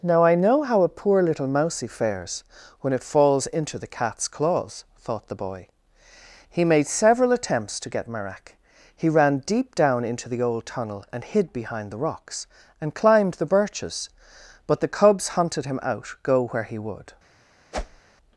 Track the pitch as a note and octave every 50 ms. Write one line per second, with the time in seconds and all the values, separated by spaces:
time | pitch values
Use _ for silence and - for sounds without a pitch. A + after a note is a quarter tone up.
0 | - F3 E3+ E3 E3+ E3+ E3+ F3 F3+ G#3 B3+ D4+ D4+ B3 A#3+ G3+ F3+ D#3+ - -
1 | - G3+ G3 F#3+ F#3 E3 D3+ - C#3 C3 C3+ C#3+ D#3 E3 - - B2 G#2+ - -
2 | A#2+ A2 G2+ F#2 F2 F2 - - _ _ - - - - _ _ - C3+ C3+ B2
3 | - - - D3+ D3 C#3+ C#3 C3+ B2+ - - E3 D3+ - - A2 - - - -
4 | B2+ A2 - - - - - - D3 E3 F3+ B2+ - G2+ - - - _ _ _
5 | _ - A#2 G#2 _ _ G#2+ G2+ G#2 F#2+ F#2+ F#2 F#2 _ _ _ _ _ _ _
6 | _ - - - - - - - _ _ - - - E3+ D#3+ D3+ C#3+ - - -
7 | G#3+ G#3+ A#3+ B3 B3+ B3 B3 A#3 - - D#3 A#2 G#2+ - - - - A#2+ - A2+
8 | - A#2+ A#2 A2 G2 G2 F#2+ - _ - _ _ _ _ _ _ _ _ _ _
9 | - D#3+ D#3 D#3 D3 C#3+ C#3+ C3+ C3 - G#3 A#3+ C4 _ _ - D#3 C#3+ B2+ A#2+
10 | A#2+ A2 A#2+ A#2+ - A#2+ B2 A#2 B2 A#2+ A#2 A2+ - - - C3 A#2 G#2+ G#2 G2
11 | - _ - A#2+ - - - G#3+ F#3+ D#3 - B2 A2 - B2 A2 G#2+ G2+ - G#2+
12 | D3 D#3+ G#2+ - _ - - - - _ _ - _ _ _ _ D#3+ D3+ - -
13 | - A3 A3 G#3+ G3+ F3+ - - E3 D3+ F#3+ G3 G#3 G3 - - - E2+ - -
14 | - - _ _ _ - - - - - - _ _ - D3+ - - D3 - -
15 | G3+ G#3 G3+ F#3 - - - F3+ E3+ E3 - D#3+ B2+ C#3 C3+ - - C3 A2+ G#2+
16 | - - - _ _ C#3 C3+ B2+ B2 A2+ - A#2 G#2+ - A#2+ G#2+ G#2 A2 F#2 -
17 | - - - _ _ _ _ _ _ _ _ _ _ _ - - - - - _
18 | _ _ _ _ _ _ _